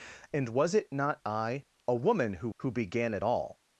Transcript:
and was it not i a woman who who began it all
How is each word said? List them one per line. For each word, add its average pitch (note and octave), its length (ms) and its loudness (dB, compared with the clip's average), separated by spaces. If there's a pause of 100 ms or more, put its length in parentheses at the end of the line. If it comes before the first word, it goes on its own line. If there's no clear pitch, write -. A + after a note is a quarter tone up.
(300)
and C3+ 180 0
was C#3+ 240 2
it G#3 180 2
not C#3+ 340 -2
i A2 400 -2 (220)
a B2 80 4
woman C3 380 2
who G#2 240 -4
who C3+ 120 -2
began A#2 440 0
it F#2+ 100 -2
all G#2+ 380 0 (180)